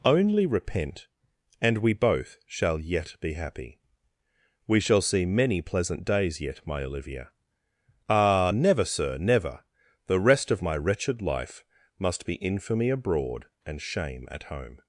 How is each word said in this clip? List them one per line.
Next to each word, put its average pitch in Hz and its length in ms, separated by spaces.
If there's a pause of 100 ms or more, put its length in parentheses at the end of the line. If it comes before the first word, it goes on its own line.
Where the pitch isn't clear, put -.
Only 196 440
repent, 92 600 (540)
and 113 160
we 110 160
both 92 440 (100)
shall 82 320
yet 80 420
be 80 120
happy. 76 460 (880)
We 110 120
shall 101 220
see 92 240
many 101 360
pleasant 87 440
days 98 360
yet, 67 240
my 73 180
Olivia!','Ah! 80 1700
never, 131 320
sir, 69 320
never. 90 420 (460)
The 92 140
rest 127 320
of 101 100
my 80 160
wretched 101 420
life 67 440 (340)
must 90 280
be 87 100
infamy 110 520
abroad 78 580 (200)
and 76 160
shame 65 500
at 69 120
home. 67 340 (120)